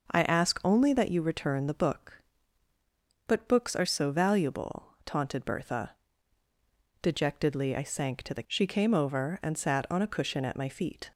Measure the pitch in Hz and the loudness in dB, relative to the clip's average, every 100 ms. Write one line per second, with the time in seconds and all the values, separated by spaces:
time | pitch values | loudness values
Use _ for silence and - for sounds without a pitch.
0 | - 170 160 165 175 - 180 220 285 262 | 0 0 2 2 2 0 4 4 6 4
1 | 208 175 160 - 151 139 143 151 156 - | 2 2 0 -2 -2 0 -2 0 0 0
2 | - - _ _ _ _ _ _ _ _ | -12 -20 _ _ _ _ _ _ _ _
3 | _ _ - 220 - 247 - - 180 - | _ _ -2 -2 4 2 2 -2 -2 0
4 | 143 143 185 208 143 131 - - - _ | 0 2 4 4 2 -2 -8 -10 -16 _
5 | - 151 139 135 - 107 - 120 101 _ | -4 -4 -2 -4 -4 -6 -4 -6 -6 _
6 | _ _ _ _ _ _ _ _ _ _ | _ _ _ _ _ _ _ _ _ _
7 | 175 151 147 - 151 139 135 127 143 - | -2 0 -2 2 0 0 -2 -2 -4 -4
8 | 135 127 - 135 - - 190 202 214 196 | -4 -4 -8 -10 -6 -2 0 2 2 2
9 | 139 139 139 180 160 160 160 135 131 180 | 2 0 -2 -4 -4 -2 0 -2 0 -2
10 | 185 - 143 147 131 - 135 - 170 - | -2 -2 -2 -2 -2 -4 -6 -4 -6 -6
11 | - | -16